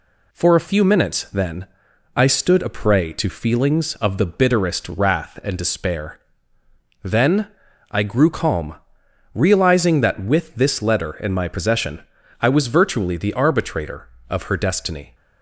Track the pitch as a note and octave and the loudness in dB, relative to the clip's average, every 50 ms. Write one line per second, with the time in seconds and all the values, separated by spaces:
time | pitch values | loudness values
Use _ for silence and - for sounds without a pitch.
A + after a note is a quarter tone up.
0 | _ _ _ _ _ _ _ - - F3 E3+ E3 - - G3 G#3 G3+ F#3 G#3 F#3+ | _ _ _ _ _ _ _ 2 4 4 4 4 2 0 0 2 4 4 4 2
1 | A2 E2 - - - - - G2 F#2+ E2+ E2 F2 F#2+ _ _ _ _ _ _ _ | 2 0 -2 -8 -10 -4 -2 -2 -2 -2 -4 -10 -12 _ _ _ _ _ _ _
2 | _ _ _ B2+ B2+ C3+ - - - - F3+ F3+ - - - - - G#2+ G#2 F#2+ | _ _ _ 2 2 2 2 0 2 2 2 2 0 -4 -8 -2 2 2 4 4
3 | F2 D#2+ D#2 - - F#2 - - - A#2 A2+ A#2 C3 C#3+ D3+ E3 D3+ - - - | 2 -2 -6 -4 -6 -6 -6 -2 -2 0 0 2 2 2 0 0 -2 -4 -6 -4
4 | A2+ G2+ G2 F#2+ G#2 E2+ - - C3 B2+ B2 A2 F#2+ F2 E2+ - - - F2 F#2+ | -4 -4 0 0 -2 -2 2 0 2 2 4 2 0 0 -4 -6 -10 -10 -4 0
5 | G2 G2 F#2 D#2+ D#2+ - - - - G#2 F2 F2 F2+ - - - - F#2+ F2 D#2 | 0 2 0 0 -4 -12 -18 -10 -8 -8 -6 -4 -6 -6 -8 -4 -4 -4 -4 -4
6 | D2+ D#2 - _ _ _ _ _ _ _ _ _ _ _ _ _ _ _ _ _ | -8 -12 -14 _ _ _ _ _ _ _ _ _ _ _ _ _ _ _ _ _
7 | - F#2 G#2+ A2+ B2 D3+ F#3 G#3+ G#3 - _ _ _ _ _ _ _ _ - G#2 | -6 -2 0 2 2 2 2 0 -2 -6 _ _ _ _ _ _ _ _ -4 -4
8 | G#2+ G2+ G#2 B2 D3 E3+ E3 - - D#3+ A2 F2 D#2+ D2 C#2+ - _ _ _ _ | -4 -2 2 2 2 2 2 0 0 0 0 0 -4 -6 -10 -14 _ _ _ _
9 | _ _ _ _ _ _ _ - C3+ F#3+ G#3 F#3+ F#3 F3+ F3+ F#3 E3 F3 E3 D3 | _ _ _ _ _ _ _ 0 4 4 4 4 6 4 4 4 4 2 2 2
10 | A#2 G2 - - F#2+ G2+ C3+ E3+ E3+ - - A#2 B2+ D3 - - G#2+ A2 A2 G2 | 2 0 -2 -4 -2 0 0 0 0 -4 -2 0 0 0 0 -2 0 0 0 0
11 | E2 D#2 - - - G2+ F#2+ F#2 F2+ E2 - F#2 D#2+ F#2 F#2+ - - D2+ D2 E2 | -2 -6 -8 -6 -4 -2 -2 -2 -2 -4 -6 -4 -2 0 0 0 -2 -6 -10 -12
12 | - _ _ _ _ _ _ _ - A#2+ C3+ D3 C3+ A#2+ A#2 E3 G3 G3 - A#2+ | -16 _ _ _ _ _ _ _ 0 2 2 2 0 2 2 2 2 2 0 -4
13 | F#2+ F2+ F2 E2 - G2+ - B2 C3+ D#3 C#3+ B2 - - - - D2+ C#2+ - - | -2 -2 -4 -2 -4 -4 -2 0 0 2 2 0 -2 -2 -8 -8 -8 -8 -12 -14
14 | - - - - - - G2+ F#2 - - G2+ E2 - F#2+ - - - - E2 C#2+ | -16 -20 -20 -20 -10 -8 -6 -6 -4 -4 -4 -2 -2 -2 -2 -4 -8 -8 -10 -10
15 | C#2 - _ _ _ _ _ _ | -12 -16 _ _ _ _ _ _